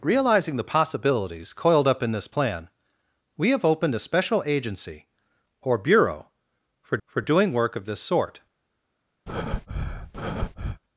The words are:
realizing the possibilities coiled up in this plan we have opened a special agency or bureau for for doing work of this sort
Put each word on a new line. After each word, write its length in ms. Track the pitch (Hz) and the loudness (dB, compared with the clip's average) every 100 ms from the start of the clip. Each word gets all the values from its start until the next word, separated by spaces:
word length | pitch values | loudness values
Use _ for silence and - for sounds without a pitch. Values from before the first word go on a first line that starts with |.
realizing 520 | 147 247 262 214 165 | 0 0 4 2 2
the 80 | 131 | -4
possibilities 880 | - 156 156 123 143 127 92 82 82 | 0 0 2 0 2 2 -2 -8 -12
coiled 340 | - 165 160 135 | 0 4 6 4
up 140 | 127 | 2
in 100 | 117 | 0
this 160 | 110 | -2
plan 440 | - - 127 85 82 _ _ _ _ _ _ - | -4 -2 -2 -2 -10 _ _ _ _ _ _ -2
we 140 | 196 | 0
have 140 | 269 | 2
opened 300 | 160 160 165 | 2 2 0
a 40 | 113 | -2
special 460 | - 170 180 214 147 | 0 -2 0 -2 0
agency 600 | 147 117 95 - 76 _ _ _ _ _ _ | -2 -2 -8 -10 -12 _ _ _ _ _ _
or 160 | 131 117 | -2 0
bureau 500 | 117 214 113 76 - _ _ _ _ _ | 4 4 4 0 -14 _ _ _ _ _
for 160 | _ 117 | _ -6
for 160 | _ - | _ -4
doing 320 | 117 160 202 | 2 2 4
work 220 | 120 117 | 2 0
of 120 | 107 101 | -2 -8
this 140 | 104 | -8
sort 400 | - 175 101 - _ _ _ _ _ _ _ _ - - - - - - - - - - - - - - - - _ | 0 0 0 -8 _ _ _ _ _ _ _ _ -10 -8 -4 -6 -6 -6 -6 -8 -12 -10 -8 -4 -6 -6 -8 -8 _